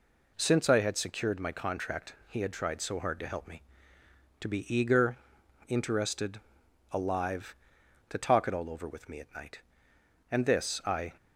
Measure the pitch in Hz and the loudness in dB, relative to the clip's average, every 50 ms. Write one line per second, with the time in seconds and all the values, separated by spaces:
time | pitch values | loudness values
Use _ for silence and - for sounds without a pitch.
0 | _ _ _ _ _ _ _ - - - 165 160 - - 131 113 104 104 101 - | _ _ _ _ _ _ _ -4 2 4 4 4 6 6 6 6 6 2 -2 -2
1 | - 92 - - - 110 101 92 92 85 85 - - 95 92 - - - - 87 | -6 -6 -6 -2 -2 0 0 0 -4 -6 -6 -4 -4 -4 -4 -4 -4 -6 -6 -6
2 | - - - - - - - 117 101 98 - - 98 85 78 - - - 101 90 | -8 -10 -20 -20 -20 -8 -6 -4 -4 -4 -4 -4 -4 -4 -2 -4 -6 -6 -6 -4
3 | 92 92 78 78 82 80 - 80 - - 82 - - - - - - - - - | -4 -4 -4 -4 -6 -6 -6 -8 -8 -10 -18 -18 -18 -20 -20 -20 -20 -20 -20 -20
4 | - - - - _ _ _ _ - 107 104 98 - - 117 120 120 117 127 127 | -20 -20 -20 -20 _ _ _ _ -6 -4 -4 -4 -2 0 2 2 4 6 6 6
5 | 123 117 120 - - - - - _ _ _ _ - - 123 120 - - 113 104 | 6 4 0 -6 -18 -20 -20 -20 _ _ _ _ -6 0 0 0 2 2 0 0
6 | 104 - - - 107 101 98 104 - - - - _ - _ _ _ _ - 98 | 0 0 -2 -4 -4 -6 -6 -12 -20 -20 -20 -20 _ -20 _ _ _ _ -4 -2
7 | 92 95 92 92 90 92 95 92 98 - - _ _ _ _ _ _ _ _ _ | 0 0 0 0 0 -2 -2 -4 -8 -12 -18 _ _ _ _ _ _ _ _ _
8 | _ _ - 104 - - 127 113 - - 92 87 85 82 82 80 85 78 73 78 | _ _ -8 -6 4 6 6 6 6 2 -4 -2 -4 -6 -8 -8 -8 -10 -10 -12
9 | - - 80 73 73 _ - 73 76 - - - _ _ _ _ _ _ _ _ | -14 -12 -12 -14 -14 _ -14 -14 -14 -14 -18 -20 _ _ _ _ _ _ _ _
10 | _ _ _ _ _ _ 123 123 123 135 120 80 - - - - - 101 92 82 | _ _ _ _ _ _ -2 0 4 4 4 4 2 -4 -8 -6 -2 -2 -2 -2
11 | 85 85 - - _ _ _ | -4 -8 -10 -16 _ _ _